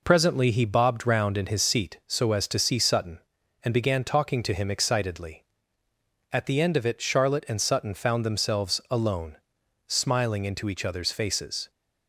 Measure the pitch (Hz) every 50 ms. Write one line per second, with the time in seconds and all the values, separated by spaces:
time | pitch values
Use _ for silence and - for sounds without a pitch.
0 | _ - 175 170 156 175 - 131 127 123 104 123 120 104 101 117 120 127 120 113
1 | - 120 117 110 104 101 101 101 95 - 107 98 - - - 127 92 - - -
2 | _ _ - - 127 110 107 101 - - - 104 - - 135 113 - - - 107
3 | 92 87 82 - _ _ _ _ _ _ _ _ - 123 113 123 113 135 131 135
4 | 123 - - 151 147 - 143 123 107 - 101 85 101 98 101 - - - 120 107
5 | 98 92 85 - 85 82 78 - _ _ _ _ _ _ _ _ _ _ _ _
6 | _ _ _ _ _ _ - 127 - - 135 139 160 180 165 139 110 120 113 -
7 | - - - 135 131 135 143 147 - - 113 104 - - 139 127 - 107 95 -
8 | - 120 117 117 113 110 107 101 - - 110 101 101 92 - - - _ 127 117
9 | 113 107 98 87 80 78 76 - _ _ _ _ _ _ _ _ _ - - -
10 | - 139 123 123 123 117 107 101 98 101 98 - - 101 92 - - 98 87 90
11 | 87 - - - 113 98 - - 78 - - - - - _ _ _ _ _ _
12 | _